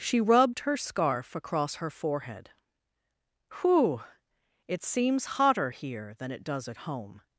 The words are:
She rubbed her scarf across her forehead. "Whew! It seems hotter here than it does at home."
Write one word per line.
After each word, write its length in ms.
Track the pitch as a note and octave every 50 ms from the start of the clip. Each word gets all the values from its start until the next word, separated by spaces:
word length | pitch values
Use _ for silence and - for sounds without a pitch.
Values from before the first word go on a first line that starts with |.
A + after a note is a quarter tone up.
She 180 | - - - A#3
rubbed 420 | A3 G#3 A#3 B3 C4 B3 A#3+ -
her 160 | - C#4 D4
scarf 580 | C#4 - - - - E3+ C#3+ C3 A#2+ B2+ - -
across 400 | D#3+ - - F3 D#3 D3 C#3+ -
her 160 | - E3 D#3
forehead. 580 | - - - D#3 C#3+ C#3+ - B2+ A2 F#2 - - _ _ _ _ _ _ _ _ _ _ _ _ _ _ _ _ _ _ _ _ - -
"Whew! 400 | - F4+ F4+ E4 C4 F3+ C3+ A2 - - - _ _ _ _ _ _ _ _ _ _
It 160 | - F3+ F3 -
seems 540 | - - B3 A#3+ B3+ C4 C4+ - - -
hotter 320 | - C#4 C#4 B3+ G3+ D3 B2+
here 480 | - - - C3+ B2 G#2+ G#2+ G#2 A2+ _
than 140 | C3 B2+
it 100 | C3 -
does 280 | - D#3 C#3+ C3+ B2 B2
at 180 | A2+ - - D#3+
home." 320 | C#3+ B2+ G#2 G2+ - G#2 _ _ _